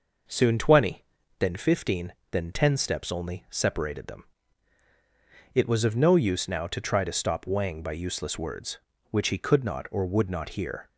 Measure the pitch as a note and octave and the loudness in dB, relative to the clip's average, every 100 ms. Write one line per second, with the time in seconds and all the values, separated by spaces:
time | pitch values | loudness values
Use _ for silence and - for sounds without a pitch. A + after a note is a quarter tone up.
0 | _ _ _ - A#2+ A2+ - D3+ G2 - | _ _ _ 2 2 4 8 8 6 -6
1 | _ _ _ _ F#2+ F2+ - E3 - F2+ | _ _ _ _ -2 0 0 0 0 -4
2 | F2 - _ F2+ E2+ - D3 C#3 - D#2 | -4 -14 _ -4 -2 2 2 2 -2 -4
3 | - F2 F2 F2+ _ - G2+ F2+ D2+ C#2+ | -4 -6 -6 -8 _ -2 -2 -2 -4 -6
4 | - - - _ _ _ _ _ _ _ | -12 -16 -18 _ _ _ _ _ _ _
5 | _ _ _ - _ B2+ A#2 A#2 A2+ A2+ | _ _ _ -20 _ 0 2 2 2 4
6 | D#3 F3+ G#2+ F2+ - F2 E2+ - - G2+ | 4 6 4 0 -2 -4 -4 -6 -2 0
7 | F#2 - - D#2+ - G2+ G2 D#2 D#2 D#2+ | 0 -2 -2 -4 -2 -2 -2 -4 -6 -4
8 | F2+ - D2+ - D#2+ G1+ - - _ _ | -6 -6 -6 -6 -6 -6 -10 -12 _ _
9 | _ G#2+ - F#2+ - C#3+ A#2+ C2+ - G2 | _ -2 0 -4 2 2 2 -6 -6 -4
10 | F#2 G#2 G2 F2 D2+ - D#2 - - | 0 0 0 -4 -6 -6 -6 -8 -12